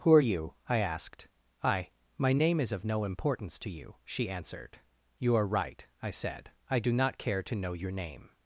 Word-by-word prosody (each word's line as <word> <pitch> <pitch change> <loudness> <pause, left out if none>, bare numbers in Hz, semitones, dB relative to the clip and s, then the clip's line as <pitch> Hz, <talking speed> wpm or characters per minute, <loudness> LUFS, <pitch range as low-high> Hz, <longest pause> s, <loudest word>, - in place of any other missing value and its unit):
Who 165 -3 +8
are 155 - +13
you?" 90 - -1
I 120 - +4
asked. 90 -7 -1 0.4
I? - - +2 0.3
My 130 - +4
name 160 +4 +5
is 125 -5 +2
of 100 -2 -3
no 110 -1 0
importance 100 - -2
to 110 - -5
you," 80 -5 -11
she - - -2
answered. 90 -2 -6 0.4
You 120 -1 +4
are 105 -2 +5
right," 105 +1 -1 0.2
I - - -3
said, - - -3 0.2
I 130 - +4
do 120 +1 +2
not 130 +2 +2
care 95 -2 0
to 115 - -3
know 95 -3 -3
your 90 +2 -5
name. 85 -8 -7
105 Hz, 205 wpm, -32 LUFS, 95-125 Hz, 0.4 s, are